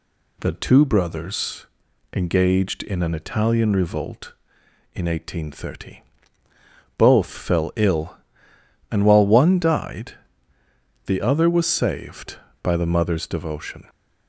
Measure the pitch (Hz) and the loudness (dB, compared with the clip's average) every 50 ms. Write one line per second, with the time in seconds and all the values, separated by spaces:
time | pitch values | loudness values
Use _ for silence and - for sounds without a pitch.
0 | _ _ _ _ _ _ _ _ - 92 85 - - - 123 139 151 135 117 98 | _ _ _ _ _ _ _ _ -4 -4 -4 -4 2 4 6 6 6 6 2 0
1 | 87 82 82 80 82 95 104 - - - - - - _ _ _ _ _ _ _ | 0 0 -6 -8 -8 -8 -8 -8 -8 -8 -10 -14 -18 _ _ _ _ _ _ _
2 | _ _ - 98 90 85 - 92 92 92 92 95 95 92 - _ - - 95 87 | _ _ -4 -4 -2 0 2 2 4 4 2 2 0 -2 -4 _ -8 -6 -4 -2
3 | 87 82 82 78 _ - - 110 107 113 117 117 113 110 101 95 90 85 - 78 | -2 -2 -2 -4 _ -6 -4 -2 0 0 2 2 2 2 2 0 0 -2 -2 -6
4 | - - 104 _ - - - _ _ _ _ _ _ _ _ _ _ _ _ - | -6 -6 -10 _ -16 -20 -20 _ _ _ _ _ _ _ _ _ _ _ _ -4
5 | 87 85 82 82 - - - 87 78 78 73 - - 80 - - - - - - | -2 -2 -2 -4 -6 -6 -8 -6 -6 -6 -8 -10 -10 -10 -10 -12 -16 -18 -18 -20
6 | _ _ _ _ _ _ _ _ _ _ _ _ _ _ _ - _ _ _ - | _ _ _ _ _ _ _ _ _ _ _ _ _ _ _ -20 _ _ _ 4
7 | 110 123 135 110 90 - - - - - 92 82 78 - - 110 107 101 87 78 | 4 6 6 4 2 -2 -10 -12 -2 0 0 0 0 -2 -2 0 0 2 2 0
8 | 80 87 - _ _ _ _ _ _ _ _ _ _ _ _ _ _ _ - 107 | -2 -6 -12 _ _ _ _ _ _ _ _ _ _ _ _ _ _ _ -2 2
9 | 202 208 208 214 208 202 208 175 151 175 190 180 180 165 160 - - 50 57 95 | 4 6 6 6 6 6 4 4 4 4 2 2 2 0 0 -2 -4 -8 -10 -12
10 | 123 - - - _ _ _ _ _ _ _ _ _ _ _ _ _ _ _ _ | -12 -14 -18 -20 _ _ _ _ _ _ _ _ _ _ _ _ _ _ _ _
11 | _ - 95 - 95 113 143 156 165 170 170 175 165 - - - 127 101 73 - | _ -2 -2 0 0 0 2 2 2 2 2 2 0 0 -2 -2 -2 -2 -2 -4
12 | 78 76 - - - - - - - _ _ _ - 90 87 85 85 85 85 85 | -8 -14 -16 -16 -16 -16 -18 -18 -20 _ _ _ -2 0 0 0 0 0 2 0
13 | 85 90 85 80 - - - 80 87 80 78 76 - - - - - - _ _ | 2 0 -2 -4 -4 -6 -6 -6 -4 -6 -8 -8 -10 -12 -14 -14 -18 -20 _ _
14 | _ _ _ _ _ | _ _ _ _ _